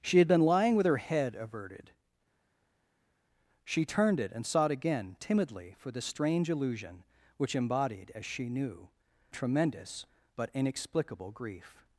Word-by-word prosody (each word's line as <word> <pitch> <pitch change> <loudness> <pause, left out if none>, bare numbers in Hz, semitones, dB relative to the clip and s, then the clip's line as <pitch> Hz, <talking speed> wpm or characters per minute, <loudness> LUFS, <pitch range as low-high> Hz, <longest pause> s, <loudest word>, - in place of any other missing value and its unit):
She 180 - +3
had 175 -1 +10
been 175 -2 +7
lying 185 +8 +6
with 200 -3 +4
her 160 -6 +5
head 140 -5 -1
averted; 110 -4 -12 1.7
she 160 -1 0
turned 205 +6 +3
it - - -4
and 115 0 -7
sought 155 -2 +3
again 130 - -3
timidly 110 - -2
for 130 - -11
the 125 -1 -8
strange 160 +6 0
illusion 115 - -4 0.3
which 140 0 -2
embodied, 125 -6 -1
as 110 0 -12
she 125 -2 -6
knew, 120 -9 -6 0.4
tremendous 140 +3 -2 0.3
but 115 - -5
inexplicable 135 - -3
grief. 105 -5 -13
135 Hz, 140 wpm, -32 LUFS, 110-160 Hz, 1.7 s, had